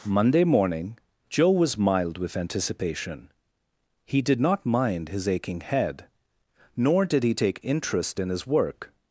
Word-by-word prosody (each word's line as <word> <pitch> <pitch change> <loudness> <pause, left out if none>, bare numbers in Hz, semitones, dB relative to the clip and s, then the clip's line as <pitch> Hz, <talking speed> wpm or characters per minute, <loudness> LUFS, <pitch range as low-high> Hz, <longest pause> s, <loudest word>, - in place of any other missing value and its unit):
Monday 115 - +4
morning 95 - +1 0.3
Joe 165 +5 +4
was 170 - +3
mild 95 -4 +1
with 90 -1 -6
anticipation. 90 -2 -4 0.7
He 135 0 +1
did 135 -1 +2
not 185 +8 +1
mind 115 -9 0
his 100 +3 -5
aching 90 -2 -3
head, - - -3 0.7
nor 155 +11 +3
did 145 -9 +1
he 115 -1 +2
take 95 - 0
interest 140 -6 -1
in 95 -1 -3
his 90 0 -4
work. - - -2
110 Hz, 145 wpm, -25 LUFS, 90-140 Hz, 0.7 s, Monday